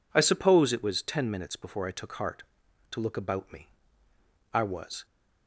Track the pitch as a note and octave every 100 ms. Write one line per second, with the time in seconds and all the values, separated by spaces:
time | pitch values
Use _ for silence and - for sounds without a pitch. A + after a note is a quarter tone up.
0 | _ D#3 D#3 F#3+ G3 F3+ C3+ A#2+ G#2 F#2
1 | - D#3 A#2+ G2 F2 - F#2 G#2 F#2 -
2 | G2+ - G2+ - - _ _ _ _ -
3 | A2 - G2 G2 - D2 - _ _ _
4 | _ _ _ _ _ A2+ G#2+ F2+ - -
5 | - _ _ _